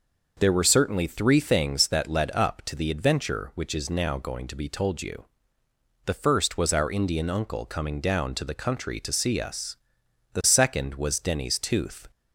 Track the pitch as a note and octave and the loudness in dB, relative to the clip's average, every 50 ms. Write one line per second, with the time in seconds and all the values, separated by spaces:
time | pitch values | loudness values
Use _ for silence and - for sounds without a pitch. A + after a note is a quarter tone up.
0 | _ _ _ _ _ _ _ - G2 G2 F2+ F2+ F2 - - C#3+ C#3+ - G#2+ F#2 | _ _ _ _ _ _ _ 2 4 4 6 4 2 4 4 4 4 4 0 -2
1 | E2+ E2 - - G2+ B2 C#3 D3+ D3 - B2 F2+ D2 C#2+ C#2 C2+ - - - D#2 | -2 -2 -2 0 4 6 6 4 4 4 2 2 2 0 2 0 0 2 2 0
2 | - - D#2 D#2 D2+ C#2+ - - G#2+ - - - - - - C#2+ D#2+ D#2 D#2 D2+ | 0 0 0 0 0 0 0 0 0 0 -2 -6 -12 -10 -6 -4 -2 -2 -2 0
3 | F#2+ C#3 D#3 C#3+ - - C#2 G#1 G1+ - _ - D#2 - - D#2+ C#2+ - F2 F2 | 2 2 2 2 0 -4 -4 -4 -6 -8 _ -8 -6 -4 -4 -4 -2 -2 -2 0
4 | F2 D#2 C#2 C2+ - C#2+ B1+ B1 B1+ B1+ C#2 C2+ D2+ C#2+ - - G2+ G2 F2 D2+ | 0 0 -2 -4 -6 -6 -8 -8 -8 -10 -8 -8 -6 -6 -4 -2 -2 -2 -2 -4
5 | - G1+ G1+ - - _ _ _ _ _ _ _ _ _ _ _ _ _ _ _ | -8 -10 -10 -12 -16 _ _ _ _ _ _ _ _ _ _ _ _ _ _ _
6 | _ - F#2 - - D3+ C#3+ A2 - - - - E2+ D#2 E2 D2+ D2+ C#2 F#2 G2+ | _ -4 -4 0 2 2 4 4 2 0 0 2 2 4 4 2 2 2 0 0
7 | G2+ F2+ E2 D#2 D#2+ E2+ F2+ G#2 A2 - - G#1+ A#1 - - E2 D2+ D2+ D2 D2 | 0 2 0 0 0 0 -2 -2 -2 -2 -4 -6 -6 -6 -6 -4 -4 -2 -4 -2
8 | - F#2 F#2+ F2 C#2 C2 C2 - D2+ C2 D2+ - - - B2+ - - - A#1+ - | -2 0 0 0 0 -2 -4 -6 -6 -6 -8 -4 -4 -4 -4 -2 -6 -6 -8 -6
9 | - - - - - B2 A#2 D#2 A1 - - - - - - _ _ _ _ _ | -4 -4 -2 0 0 0 0 0 -2 -4 -8 -8 -10 -10 -12 _ _ _ _ _
10 | _ _ _ _ _ _ _ F2+ - - - - C3 C3 - D2 C2+ C#2 C#2 C2+ | _ _ _ _ _ _ _ 0 4 4 6 6 6 4 2 -4 -4 -4 -4 -4
11 | C#2+ D2 D2 - - F2+ E2 D2 C2 B1 - - - - B2 G2+ B1 - - - | -2 -2 -2 -2 -2 -2 -2 -2 -2 -4 -4 -4 -2 0 0 0 0 -4 -10 -16
12 | - - _ _ _ _ | -20 -20 _ _ _ _